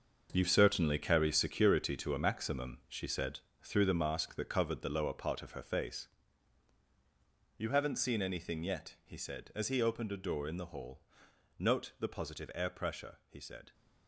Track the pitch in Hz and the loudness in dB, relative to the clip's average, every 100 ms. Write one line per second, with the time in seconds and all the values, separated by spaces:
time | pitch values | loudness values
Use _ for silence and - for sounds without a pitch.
0 | _ _ _ 92 90 - 101 - 78 73 | _ _ _ 2 4 8 8 6 2 2
1 | - 82 78 - 80 - 107 80 - 69 | 4 4 6 2 -2 4 6 6 2 -4
2 | 73 69 85 - - 69 64 60 _ - | -2 0 0 -2 -4 -4 -4 -10 _ -10
3 | 73 - 67 - _ _ - 104 95 87 | -6 -4 -4 -6 _ _ -2 2 4 4
4 | 78 80 - - 69 98 80 80 76 76 | 0 0 -4 -6 -2 0 0 -2 -2 -2
5 | 76 67 80 65 71 67 - 90 62 - | -2 -2 -4 -4 -6 -12 -4 -4 -4 -8
6 | - _ _ _ _ _ _ _ _ _ | -14 _ _ _ _ _ _ _ _ _
7 | _ _ _ _ _ _ 110 143 143 123 | _ _ _ _ _ _ 2 2 2 -2
8 | - 110 95 90 - 80 87 90 - - | 0 0 0 -2 -2 -2 -2 -4 -6 -20
9 | _ 80 - 65 - 104 107 131 113 113 | _ -12 -8 -10 -8 -6 -2 2 0 0
10 | 110 98 92 76 76 87 87 73 64 67 | -6 -4 -2 -2 -2 -4 -6 -8 -10 -14
11 | _ _ - _ _ - 98 127 - _ | _ _ -20 _ _ -2 2 2 -2 _
12 | 208 - 80 78 76 - 90 - 85 - | -6 -4 -6 -6 -8 -4 -4 -2 -4 -4
13 | - - _ 73 - 58 - _ _ _ | -12 -16 _ -16 -14 -14 -16 _ _ _